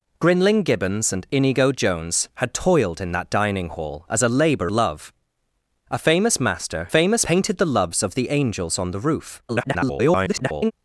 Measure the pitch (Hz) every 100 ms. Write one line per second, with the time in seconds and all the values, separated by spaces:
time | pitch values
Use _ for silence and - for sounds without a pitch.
0 | _ _ 165 180 190 220 170 107 95 104
1 | 110 92 - 135 135 131 135 131 110 85
2 | 82 - - - 123 - 185 170 101 82
3 | 92 87 90 104 104 98 85 85 78 73
4 | - - 120 127 160 123 104 107 107 76
5 | - _ _ _ _ _ _ _ _ 127
6 | - 165 226 - 120 85 - 80 85 160
7 | 180 226 - 170 196 185 180 113 87 -
8 | 98 131 123 147 131 95 85 - 90 95
9 | 135 120 - - - 113 - 87 85 69
10 | 143 185 185 - 165 76 220 _